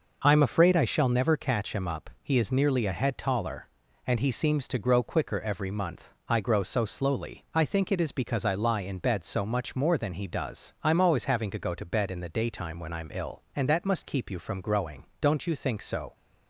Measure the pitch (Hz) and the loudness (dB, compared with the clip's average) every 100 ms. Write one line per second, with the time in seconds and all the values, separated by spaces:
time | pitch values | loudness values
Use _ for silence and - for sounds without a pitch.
0 | _ _ 143 151 143 - 180 180 117 - | _ _ 4 6 6 6 6 6 2 2
1 | 131 123 135 156 - 113 - 101 92 80 | 2 2 2 0 0 -2 -2 -4 -2 -4
2 | - - - 131 107 131 147 127 104 85 | -8 -14 0 2 2 2 2 2 0 0
3 | 135 - - 127 90 67 - _ _ _ | -2 -2 -2 -2 -2 -8 -12 _ _ _
4 | - 120 135 - 151 151 - 120 120 123 | -2 0 2 2 2 0 -2 -2 4 2
5 | 120 165 - 98 101 98 95 104 92 - | 4 0 0 -2 -2 -2 -2 -2 -4 -8
6 | - _ - 117 101 107 98 127 113 - | -18 _ -2 0 2 2 2 0 -2 0
7 | 135 123 76 57 _ 160 151 196 190 180 | 0 0 -4 -12 _ 0 2 0 0 0
8 | 165 - 120 110 101 95 117 110 95 95 | 0 -2 -2 0 0 0 0 0 -4 -2
9 | 127 104 - - 101 120 - 127 147 165 | 0 0 -2 -2 0 -2 -2 -2 0 0
10 | 98 90 95 87 73 - - _ 151 165 | -2 -4 -4 -4 -4 -8 -12 _ 0 4
11 | 185 135 - 120 107 98 95 85 92 113 | 4 2 2 0 0 -2 -4 -4 -2 -2
12 | 98 90 87 110 117 - 85 82 80 82 | 0 -4 -4 -2 -2 -2 -6 -6 -6 -6
13 | 78 92 76 - _ - 131 165 196 185 | -6 -6 -6 -8 _ -4 0 0 0 -4
14 | - 139 - 92 - 95 92 104 82 69 | -2 -4 -4 -8 -6 -6 0 0 -2 -10
15 | - _ 143 151 - 156 135 107 - 85 | -18 _ 0 0 -2 -2 -2 -2 -4 -4
16 | 71 _ _ _ | -6 _ _ _